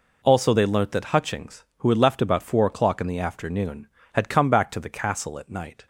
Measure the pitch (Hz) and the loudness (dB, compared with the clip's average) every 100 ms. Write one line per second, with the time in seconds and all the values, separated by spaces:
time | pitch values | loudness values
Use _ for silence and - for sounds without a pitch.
0 | _ _ - 131 - 113 101 104 101 95 | _ _ 4 4 4 2 4 2 0 -4
1 | - 156 - - 76 - _ _ 120 113 | 0 -2 -2 -10 -12 -20 _ _ 0 4
2 | 131 - 104 87 - 117 101 - 104 90 | 2 2 0 0 0 0 0 2 -2 0
3 | 90 87 87 - 82 92 95 - - _ | -6 -4 -6 -6 -6 -4 -4 -8 -18 _
4 | _ - 107 156 143 120 95 - 78 - | _ -4 0 0 4 2 0 -8 -12 -6
5 | 107 98 78 73 - 95 78 - | -6 -4 -8 -12 -10 -10 -12 -16